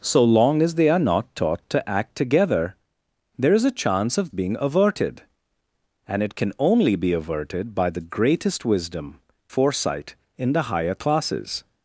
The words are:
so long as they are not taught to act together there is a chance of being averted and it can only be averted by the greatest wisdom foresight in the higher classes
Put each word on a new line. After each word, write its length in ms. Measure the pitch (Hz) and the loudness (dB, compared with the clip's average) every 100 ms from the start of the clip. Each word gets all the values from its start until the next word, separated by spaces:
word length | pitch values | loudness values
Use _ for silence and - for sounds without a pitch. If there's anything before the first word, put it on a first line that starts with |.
so 220 | - - | 2 4
long 400 | 120 113 123 151 | 6 6 4 4
as 120 | 165 | 0
they 140 | 165 156 | 2 2
are 160 | 175 | 2
not 300 | 127 87 - | 2 0 -2
taught 260 | - 82 85 _ | -4 -4 -4 _
to 180 | 143 - | -4 -2
act 280 | 101 - | -4 -4
together 600 | - 127 151 196 95 85 - _ _ _ _ _ - | -6 0 2 2 0 -2 -8 _ _ _ _ _ -2
there 160 | 135 | 2
is 100 | 214 | 2
a 140 | 262 - | 2 0
chance 400 | - 95 113 202 | 0 0 0 -2
of 140 | 180 | -4
being 280 | 92 92 110 | -4 -4 -2
averted 640 | 139 160 202 - 85 - _ _ _ _ _ _ _ _ - | 0 2 2 2 -4 -6 _ _ _ _ _ _ _ _ -6
and 140 | 101 | -2
it 140 | 104 | -2
can 180 | - 107 - | -2 -6 0
only 380 | 147 240 151 95 | 2 4 2 2
be 160 | 90 | 0
averted 640 | 85 78 76 76 90 117 98 | 0 -2 -6 -4 -6 -4 -2
by 120 | 90 | -2
the 100 | 85 | -2
greatest 640 | 82 - 120 165 - - | -8 -2 0 2 -2 -4
wisdom 560 | 120 101 85 85 73 76 _ _ _ | 0 0 -2 -10 -12 -16 _ _ _
foresight 680 | - 135 135 - 71 - - _ - | 0 0 0 -4 -6 -10 -20 _ -6
in 140 | 127 | -2
the 120 | 156 | -2
higher 320 | 120 87 85 | -2 -2 -2
classes 680 | 95 147 156 - 60 50 - _ _ | -2 -2 -2 -2 -6 -8 -14 _ _